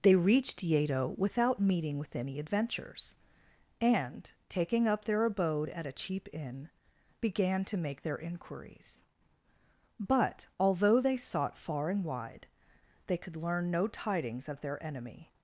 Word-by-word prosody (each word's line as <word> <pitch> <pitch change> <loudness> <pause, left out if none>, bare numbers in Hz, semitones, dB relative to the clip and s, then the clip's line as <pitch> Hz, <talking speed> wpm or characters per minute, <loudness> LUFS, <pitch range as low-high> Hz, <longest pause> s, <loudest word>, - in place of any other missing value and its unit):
They 195 -2 +10
reached 205 +6 +4
Yedo 150 -6 +2
without 235 +4 +2
meeting 165 -7 +2
with 145 - -9
any 135 +4 -4
adventures, 205 +10 -3 0.6
and, 230 - +2 0.2
taking 225 +7 +2
up 210 0 +1
their 215 +1 +3
abode 165 -8 0
at 165 -3 -7
a 140 - -5
cheap 190 +7 -5
inn, 140 0 -8 0.5
began 190 -3 +1
to 210 - -2
make 145 -6 -4
their 155 -3 -2
inquiries; 170 +2 -11 1.0
but, 245 +3 +2
although 200 +5 +6
they 265 -1 +2
sought 145 -12 -2
far 150 0 -3
and 200 +1 0
wide, 125 -9 -7 0.6
they 180 - +1
could 180 -2 -11
learn 175 +2 -1
no 175 +4 +2
tidings 155 - -3
of 145 -1 -7
their 145 +1 -5
enemy. 130 -7 -9
175 Hz, 145 wpm, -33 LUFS, 150-205 Hz, 1.0 s, They